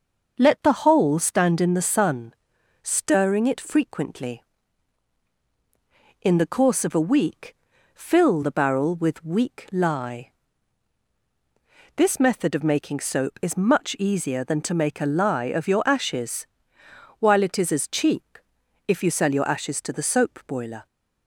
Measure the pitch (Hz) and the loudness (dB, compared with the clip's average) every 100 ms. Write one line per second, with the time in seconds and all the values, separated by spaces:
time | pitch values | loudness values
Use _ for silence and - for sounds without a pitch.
0 | _ _ _ - 262 - 311 247 302 320 | _ _ _ 2 2 4 0 2 4 4
1 | 156 156 - 190 175 165 175 180 175 - | 4 0 0 2 2 2 2 0 0 0
2 | 196 127 117 _ _ _ _ _ - - | 0 -2 -10 _ _ _ _ _ -8 -6
3 | - 196 196 202 240 - - 302 247 - | 0 2 2 0 0 -2 0 0 0 -6
4 | 131 - 123 117 _ _ _ _ _ _ | -8 -8 -10 -10 _ _ _ _ _ _
5 | _ _ _ _ _ _ _ _ _ _ | _ _ _ _ _ _ _ _ _ _
6 | _ _ 196 170 165 - 262 - 175 160 | _ _ 2 2 2 2 2 2 -2 -2
7 | 165 285 180 - - _ _ _ _ _ | 2 2 0 -6 -20 _ _ _ _ _
8 | - 339 330 165 143 151 139 135 147 175 | 0 4 4 2 -2 0 0 2 0 0
9 | 165 - 160 190 247 - - 185 170 143 | -2 -2 -4 -2 -2 -6 -8 -2 -2 -2
10 | 123 120 127 _ _ _ _ _ _ _ | -8 -10 -16 _ _ _ _ _ _ _
11 | _ _ _ _ _ _ _ _ _ - | _ _ _ _ _ _ _ _ _ 0
12 | 359 - 262 - 165 147 156 147 - 143 | 0 4 0 2 -2 0 0 0 -2 -8
13 | - 139 135 - 175 - 202 294 - - | -4 -4 -4 -6 -6 -2 2 2 0 -4
14 | 196 196 147 127 131 156 - 170 151 - | -2 -2 -4 -6 -2 -4 -2 -2 -2 -2
15 | 147 151 208 143 123 165 190 190 - 277 | -4 0 0 -2 -4 -4 -2 0 0 -2
16 | - 131 120 - - _ _ _ - - | -2 -6 -8 -10 -12 _ _ _ -20 -20
17 | - _ 214 202 190 - 175 147 - - | -20 _ 2 4 2 -2 -2 -2 -4 -2
18 | 320 - _ - _ _ _ _ - 185 | 0 -2 _ -20 _ _ _ _ -4 0
19 | 180 - 151 139 139 147 - 139 - 139 | 0 0 0 0 -2 -4 -4 -8 -6 -6
20 | - 254 247 - - 131 117 113 - _ | -2 0 0 -4 -10 -8 -8 -12 -16 _
21 | _ _ | _ _